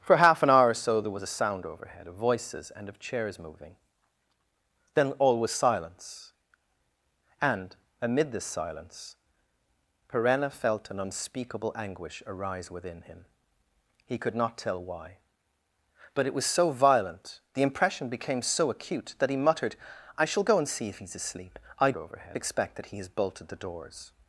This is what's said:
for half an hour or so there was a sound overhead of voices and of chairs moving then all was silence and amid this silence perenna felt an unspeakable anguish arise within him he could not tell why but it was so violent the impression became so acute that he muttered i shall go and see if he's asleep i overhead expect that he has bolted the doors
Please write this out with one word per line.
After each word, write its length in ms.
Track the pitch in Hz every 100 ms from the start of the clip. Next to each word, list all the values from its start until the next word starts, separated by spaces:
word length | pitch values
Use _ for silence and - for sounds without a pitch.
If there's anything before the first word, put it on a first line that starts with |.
for 160 | - 165
half 240 | 170 160
an 80 | 143
hour 220 | 131 123
or 20 |
so 260 | 110 - 110
there 120 | 107
was 100 | 98
a 160 | 98 -
sound 260 | 107 95
overhead 440 | 80 82 - 90 85
of 80 |
voices 560 | 92 117 120 - 76 -
and 140 | - 101
of 100 | 101
chairs 380 | - 127 107 92
moving 380 | 80 80 78 - _ _ _ _ _ _ _ _ _ _ _
then 160 | - 139 139
all 200 | 139 117
was 120 | 113
silence 800 | - 131 104 82 90 - - - _ _ _ _ _ _ _ _ _ _ _
and 360 | 143 107 92 - _ _
amid 300 | 120 127 156
this 140 | 107
silence 720 | - - 82 78 85 - - _ _ _ _ _ _ _ _ _ _
perenna 400 | 123 120 131 143
felt 400 | - 117 107 -
an 120 | 98
unspeakable 720 | 95 - - 131 120 107 110 113
anguish 480 | 104 87 82 - -
arise 460 | 95 98 92 87
within 300 | 90 90 85
him 240 | 87 85 87 _ _ _ _ _ _ _ _
he 120 | 120
could 180 | 123 110
not 220 | 117 -
tell 240 | 113 92
why 360 | 90 85 80 95 _ _ _ _ _ _ _ _ - -
but 100 | 135
it 80 |
was 120 | 131 -
so 260 | - 175
violent 680 | 127 139 127 95 85 - - _
the 80 | 131
impression 480 | 139 135 185 - 127
became 320 | 123 - 127
so 300 | - - 151
acute 420 | 104 - 151 - -
that 100 | 135
he 60 | 135
muttered 400 | 147 160 113 - - - - -
i 80 | 156
shall 160 | -
go 160 | 190 202
and 100 | 147
see 220 | - 107
if 80 | 92
he's 160 | 95
asleep 460 | - - - 92 - - -
i 140 | 135
overhead 440 | 117 80 - - -
expect 400 | - - 98 -
that 120 | -
he 100 | 101
has 100 | 92
bolted 400 | - 98 - 87
the 80 | -
doors 560 | 92 85 82 - - _